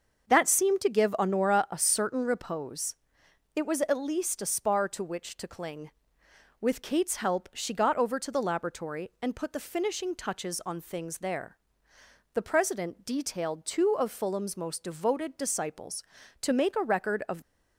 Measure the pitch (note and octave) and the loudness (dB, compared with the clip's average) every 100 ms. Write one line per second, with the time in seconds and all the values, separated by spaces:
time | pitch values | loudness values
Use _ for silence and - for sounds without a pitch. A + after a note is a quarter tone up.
0 | _ _ _ C4+ - - G4 G4 G4 G#3+ | _ _ _ 6 6 4 4 4 4 4
1 | G#3+ G3+ F#3+ F#3+ F#3+ G3+ - F3+ - - | 4 4 2 4 6 4 2 0 2 2
2 | G#3 C4 B3 B3 - D#3+ C3+ D3 - - | 0 0 0 -2 -2 -6 -6 -6 -8 -8
3 | _ _ _ _ _ - D4 D4+ C#4+ C4+ | _ _ _ _ _ -4 0 0 2 0
4 | C#4+ D#4+ F4+ - G3 - G#3+ G3+ G3 - | 0 -2 -2 -4 -4 -2 2 2 0 -4
5 | F3+ E3+ - - F3 - E3 D3+ D#3 _ | -6 -6 -8 -12 -12 -8 -10 -8 -14 _
6 | _ _ _ - _ _ A#3 B3+ - D4+ | _ _ _ -20 _ _ -2 -2 0 0
7 | F4+ - G#3 F3+ - - - G#3 A3+ D4+ | 0 0 0 0 -4 -8 -6 2 2 4
8 | A3 C4 - C4 G3 E3+ E3+ - D#3+ D3+ | 0 0 -2 -2 0 0 -4 -6 -6 -6
9 | F#3 _ B3 B3 D4+ D4 - E4+ G4+ - | -8 _ -4 -2 -6 -6 -4 -2 -2 -2
10 | F#4 E4+ - F#3 F3+ F3 F#3+ E3+ - F3 | -4 -4 -6 -4 -6 -6 -6 -8 -6 -8
11 | E3 D#3+ F#3+ E3 - _ _ _ _ - | -6 -6 -4 -4 -6 _ _ _ _ -20
12 | - _ _ A#3+ - D#4 G4 - F3 - | -20 _ _ -4 2 2 2 -2 -4 -6
13 | - C4 C#4 F3+ D#3+ D#3+ - - G4 G#4+ | -4 -4 -4 -4 -4 -4 -4 2 4 4
14 | A#3 - G3 G3 G3+ F#3 E3 - F3 D#3 | 0 0 -2 -2 -4 -4 -6 -6 -8 0
15 | G#3+ C#4 D#4 - C#4+ - D#3 - - - | 0 0 -4 -4 -2 -2 -4 -6 -10 -12
16 | _ - - _ - B3+ E4+ G#4+ C#4+ F#3+ | _ -20 -20 _ 2 4 2 0 0 0
17 | G#3+ G#3 - E3+ - _ _ | 0 -4 -4 -8 -10 _ _